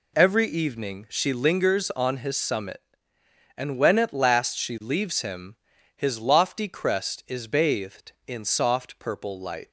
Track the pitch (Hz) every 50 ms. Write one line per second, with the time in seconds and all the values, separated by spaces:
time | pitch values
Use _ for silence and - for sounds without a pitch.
0 | _ _ _ 151 175 190 196 220 220 - 151 165 160 143 117 113 110 101 98 95
1 | 110 _ - - - 139 131 120 127 156 175 185 180 185 190 202 185 - - 127
2 | 127 131 135 131 117 143 135 - - - 123 110 104 95 - - _ _ _ _
3 | _ _ _ _ _ _ _ _ _ _ _ - 135 147 135 123 139 160 196 220
4 | 233 226 - 135 135 123 120 120 123 - - - - - 120 110 107 113 143 185
5 | 208 175 - - - 104 92 90 92 92 107 _ _ _ _ _ _ _ _ _
6 | 143 139 120 113 110 123 143 160 185 - - - 214 196 - - - 135 104 95
7 | - - - - _ - 127 127 113 110 123 143 165 156 127 104 95 95 - -
8 | _ - _ _ _ - 127 113 107 - - - 135 120 123 127 - - - _
9 | - 117 104 - - 101 98 92 92 90 85 80 - _